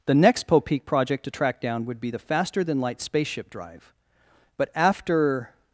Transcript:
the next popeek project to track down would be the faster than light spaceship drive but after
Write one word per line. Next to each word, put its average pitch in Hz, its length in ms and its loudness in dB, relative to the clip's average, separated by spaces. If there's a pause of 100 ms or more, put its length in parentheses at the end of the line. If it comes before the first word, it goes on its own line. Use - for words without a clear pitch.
the 139 100 2
next 185 320 6
popeek 147 380 2
project 135 400 -2
to 139 60 -8
track 131 300 -4
down 117 240 -4
would 120 160 -10
be 120 100 -6
the 113 80 -8
faster 175 460 -2
than 156 160 -2
light 123 200 -4
spaceship - 500 -4
drive 85 440 -16 (640)
but 139 180 -2
after 160 760 2 (240)